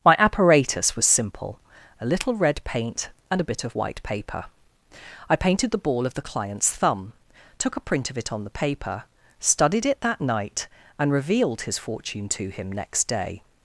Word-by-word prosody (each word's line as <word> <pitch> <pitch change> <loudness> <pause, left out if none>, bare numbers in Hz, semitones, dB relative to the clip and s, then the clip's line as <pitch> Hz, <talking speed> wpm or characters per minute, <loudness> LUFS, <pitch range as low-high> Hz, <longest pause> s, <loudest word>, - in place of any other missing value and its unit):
My 165 -2 +10
apparatus 175 -10 +5
was 115 - +4
simple: 110 -6 +3 0.4
a 115 - -6
little 210 - 0
red 155 -8 +1
paint 115 -2 -4 0.2
and - - 0
a - - +2
bit - - -5
of - - -8
white - - -4
paper. - - -7 0.8
I - - +6
painted 195 +6 +1
the 225 - +1
ball 130 -9 -1
of 130 - -4
the 140 - -6
client's 100 -5 0
thumb, 95 +3 0 0.5
took 260 - -1
a - - -6
print 140 -9 -2
of 135 - -13
it 115 - -5
on 110 -2 -6
the 100 - -12
paper, 145 -2 -4 0.3
studied 220 - +4
it 280 0 0
that 235 -5 -1
night, 110 -8 -2 0.3
and 145 -1 +2
revealed 140 - +1
his - - -2
fortune 100 -1 -8
to 100 -2 -3
him 100 -1 -9
next 100 +1 -1
day. - - -4
140 Hz, 185 wpm, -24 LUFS, 110-185 Hz, 0.8 s, My